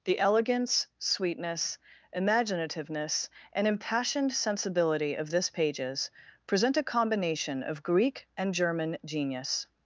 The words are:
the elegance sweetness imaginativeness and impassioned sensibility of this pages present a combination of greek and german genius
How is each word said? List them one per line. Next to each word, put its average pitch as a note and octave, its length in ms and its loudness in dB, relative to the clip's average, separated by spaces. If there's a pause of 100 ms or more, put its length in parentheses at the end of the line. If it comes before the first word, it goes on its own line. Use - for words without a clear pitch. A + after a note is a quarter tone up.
the F#3 140 2
elegance A#3 680 2 (100)
sweetness E3+ 800 -2 (340)
imaginativeness E3+ 1160 -2 (240)
and G3+ 140 2
impassioned A#3+ 680 0
sensibility E3+ 800 0
of D#3 160 -4
this F3 220 0
pages C#3 580 -2 (380)
present A3 280 2
a D#4 60 4
combination F#3 800 0
of D3 220 -6
greek G3+ 520 2
and F#3+ 160 -2
german E3+ 540 0
genius C#3+ 600 -4 (180)